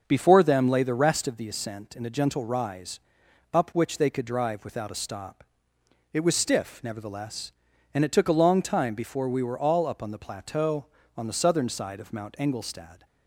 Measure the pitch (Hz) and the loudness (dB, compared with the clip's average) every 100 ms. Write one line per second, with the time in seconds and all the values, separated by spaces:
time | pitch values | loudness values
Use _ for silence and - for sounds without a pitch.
0 | _ 139 - 190 156 135 127 131 127 120 | _ 2 8 8 8 4 4 2 0 2
1 | 147 - - 117 107 - 113 101 104 135 | 2 2 -6 -8 -10 -8 -10 -10 -14 -10
2 | 117 120 143 143 113 123 110 92 90 - | -6 -2 -2 -2 -4 -4 -4 -8 -14 -16
3 | _ _ _ _ _ 160 170 175 160 - | _ _ _ _ _ 0 2 0 0 2
4 | 147 - 120 123 117 107 104 117 107 - | 0 0 -4 -2 -2 -4 -10 -8 -8 -8
5 | - 104 95 _ _ _ _ _ _ _ | -8 -10 -12 _ _ _ _ _ _ _
6 | _ 156 170 - - 269 - - 120 110 | _ 0 0 0 2 0 0 -10 -10 -8
7 | 107 101 110 - - _ _ _ _ 139 | -10 -10 -10 -12 -14 _ _ _ _ 0
8 | 151 - 180 156 170 190 - 196 123 107 | 2 2 4 6 6 6 2 -2 -2 -4
9 | 113 139 131 127 123 123 143 170 151 113 | -6 -4 -2 -2 -2 0 2 2 0 -4
10 | 110 104 - 98 - 156 156 151 - _ | -10 -10 -12 -14 -6 -2 -2 -4 -8 _
11 | _ - 113 - 175 160 123 - 98 101 | _ -10 -8 2 2 2 -2 -4 -8 -10
12 | 98 110 104 - 143 123 - - 80 82 | -10 -10 -10 -4 -4 -2 -8 -12 -16 -20
13 | _ _ | _ _